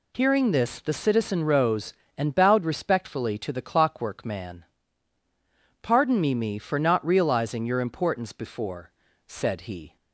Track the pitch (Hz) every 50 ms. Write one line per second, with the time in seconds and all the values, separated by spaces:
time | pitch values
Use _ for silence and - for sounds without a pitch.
0 | _ _ _ - 254 269 269 277 269 233 170 135 120 120 - - _ - 151 -
1 | - 214 208 226 220 - 202 170 156 151 147 139 127 117 110 107 - - - _
2 | _ _ _ - 147 151 135 185 185 196 214 220 170 160 147 - - - 190 185
3 | _ - - 135 123 113 104 107 - - 123 123 - - - 165 160 156 _ -
4 | 120 107 95 - - 117 107 95 90 90 90 87 82 _ _ _ _ _ _ _
5 | _ _ _ _ _ _ _ _ _ _ _ _ _ _ _ _ - - 226 254
6 | 294 240 254 214 165 143 131 120 113 110 104 104 - - 156 143 151 165 175 180
7 | - 160 185 190 175 156 131 117 117 110 - 113 113 117 123 127 123 120 - -
8 | 175 170 131 120 117 104 - - 110 - - - 113 98 90 87 85 _ _ _
9 | _ _ _ _ _ _ - - - 117 95 85 - 120 101 85 78 78 _ _
10 | _ _